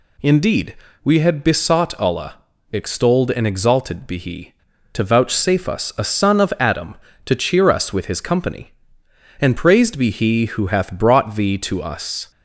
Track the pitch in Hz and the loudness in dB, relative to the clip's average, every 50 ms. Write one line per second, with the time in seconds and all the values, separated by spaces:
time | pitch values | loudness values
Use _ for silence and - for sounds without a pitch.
0 | _ _ _ - - 143 147 147 160 220 208 107 - - - - - - _ _ | _ _ _ -2 2 4 4 4 4 2 0 0 -4 -6 -14 -20 -20 -20 _ _
1 | _ 135 156 160 151 175 170 143 143 160 156 - - - 165 165 170 - - - | _ 2 2 4 4 2 0 2 0 0 0 0 0 0 2 2 0 -2 -4 -2
2 | - 90 85 85 76 67 - _ _ _ _ _ _ _ - 104 - - - - | -2 -2 -2 -2 -8 -12 -14 _ _ _ _ _ _ _ -8 -6 -6 -6 -4 2
3 | 127 120 123 131 131 120 - 123 113 107 95 98 98 117 123 131 - - 90 85 | 2 4 4 4 2 0 0 0 0 -2 -2 0 2 2 2 2 0 -6 -10 -10
4 | - - 90 87 - 90 85 82 - - _ _ _ _ _ _ _ _ _ - | -8 -10 -10 -8 -8 -10 -10 -10 -14 -18 _ _ _ _ _ _ _ _ _ -4
5 | 104 95 113 120 127 - - - - 180 185 180 - - - - - - - - | 0 4 4 4 4 2 0 -2 0 0 0 0 -2 -6 -6 -6 -8 -8 -6 -6
6 | 107 - - - - 202 208 208 202 180 - - 131 117 98 - - - - - | -4 -4 -2 2 2 2 4 4 2 0 0 0 0 0 0 -2 -6 -12 -16 -18
7 | - - _ _ _ - 131 - - - - 180 196 180 - - - - - 95 | -20 -20 _ _ _ -4 -2 -2 0 0 2 4 4 4 2 2 -2 -4 -4 -4
8 | 90 - 92 - - - 175 180 175 117 - - - - _ _ _ _ _ _ | -4 -4 -6 -6 -4 -2 -4 -2 -2 -4 -8 -8 -16 -18 _ _ _ _ _ _
9 | _ _ _ _ _ - _ - 143 135 120 - - 165 190 233 247 - - 139 | _ _ _ _ _ -20 _ 0 0 0 0 4 4 4 6 6 4 2 0 -2
10 | 127 110 95 - 113 110 113 113 117 104 - - 104 90 107 98 92 - 92 90 | -2 -2 0 0 0 0 2 0 0 -2 -2 -4 -2 0 0 -2 -2 -2 -4 2
11 | 107 113 123 135 - 110 104 107 104 98 98 98 - - 101 90 78 82 73 - | 4 6 6 4 4 0 -4 -2 -2 -2 -2 -4 -4 -6 -6 -6 -6 -8 -10 -10
12 | - - - - - _ _ _ | -10 -10 -10 -10 -12 _ _ _